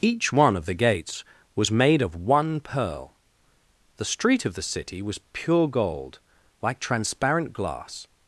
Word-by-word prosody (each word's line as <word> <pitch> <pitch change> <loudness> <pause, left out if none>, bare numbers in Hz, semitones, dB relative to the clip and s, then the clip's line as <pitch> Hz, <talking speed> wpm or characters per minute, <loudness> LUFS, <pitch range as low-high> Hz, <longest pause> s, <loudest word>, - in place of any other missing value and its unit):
Each 230 - +2
one 145 -4 +6
of 85 -5 -6
the 95 - -4
gates 105 -5 0 0.3
was 105 +1 +2
made 135 +7 +5
of 85 - -2
one 145 - +2
pearl. 115 - -6 0.8
The - - -6
street 250 +2 +2
of 90 - -3
the - - -8
city 90 +2 -6
was 105 -1 -6
pure 165 0 +2
gold, 95 - -4 0.4
like - - -2
transparent 135 +7 -1
glass. - - -8
125 Hz, 150 wpm, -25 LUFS, 100-155 Hz, 0.8 s, one